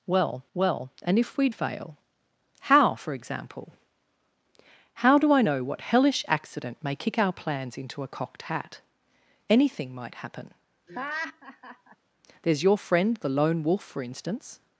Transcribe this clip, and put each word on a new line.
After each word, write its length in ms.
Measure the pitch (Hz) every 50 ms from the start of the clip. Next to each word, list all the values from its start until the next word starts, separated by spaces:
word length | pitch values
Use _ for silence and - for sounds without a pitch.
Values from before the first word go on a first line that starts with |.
| _
"Well 360 | - 175 185 165 131 120 131 - _ _
well, 360 | 180 190 185 151 - 131 131 _ - -
and 160 | 175 185 226
if 180 | 240 - -
we 120 | - 269 269
fail,?" 480 | 226 - - 131 - - - 156 147 _ _ _ _ _ _ _ _ _ _ _ _ _
"How, 340 | - - 269 294 - 165 120
for 180 | - - 165
example?" 640 | 143 127 - - 135 127 123 - - - - - - _ _ _ _ _ _ _ _ _ _ _ _ _ _ _ _ - _ - - _ _ _ _
"How 240 | - - 247 277 294
do 140 | 302 294
I 100 | 294 269
know 220 | 226 156 143 131 127
what 180 | 131 - -
hellish 420 | - - - 247 262 285 262 - -
accident 500 | - 160 147 - - - - - 123 120 _ -
may 120 | 143 143
kick 220 | - - 226 -
our 160 | - 208 185 180
plans 420 | - - 160 147 135 131 127 -
into 280 | - 135 135 - - 135
a 100 | - -
cocked 300 | - 131 - - - -
hat? 380 | - 160 156 - - - - _ _ _ _ _ _ _ _ _ _ _ _ _ -
Anything 460 | 208 247 294 269 - - 139 127 127
might 200 | 127 120 117 -
happen. 380 | - - 120 - - - - _ _ _ _ _ _ _ - 170 240 269 294 302 311 330 285 - _ 277 269 254 _ - 240 247 _ _ _ - _ _ _ _ _ _ - - _
There's 220 | - 170 156 139 151
your 160 | 190 208 202
friend, 380 | - - 180 170 185 220 233
the 120 | - - 143
Lone 320 | 135 143 151 160 165 165
Wolf, 220 | 151 156 180 202 -
for 180 | - - -
instance 580 | 127 120 127 - - 165 202 277 - - - _ _ _ _